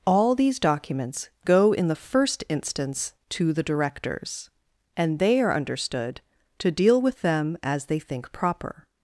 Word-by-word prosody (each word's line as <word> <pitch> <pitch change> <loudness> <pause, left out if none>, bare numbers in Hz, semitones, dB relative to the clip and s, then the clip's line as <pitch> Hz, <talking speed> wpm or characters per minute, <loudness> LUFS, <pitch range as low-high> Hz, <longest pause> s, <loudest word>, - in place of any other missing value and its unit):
All 205 +6 +5
these 270 0 +2
documents 145 -4 -2 0.2
go 190 +4 +7
in 180 -3 0
the 160 - 0
first 265 - 0
instance 140 -2 -3 0.2
to 165 -4 0
the 160 +1 -1
directors, 150 -2 -4 0.5
and 160 -2 0
they 225 +7 +4
are 240 -5 +3
understood 130 -3 -4 0.4
to 185 -3 +1
deal 225 +10 +5
with 260 0 0
them 160 -1 0
as 140 +1 -3
they 155 +1 -2
think 135 -5 -10
proper. 175 -1 -4
165 Hz, 155 wpm, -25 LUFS, 145-205 Hz, 0.5 s, go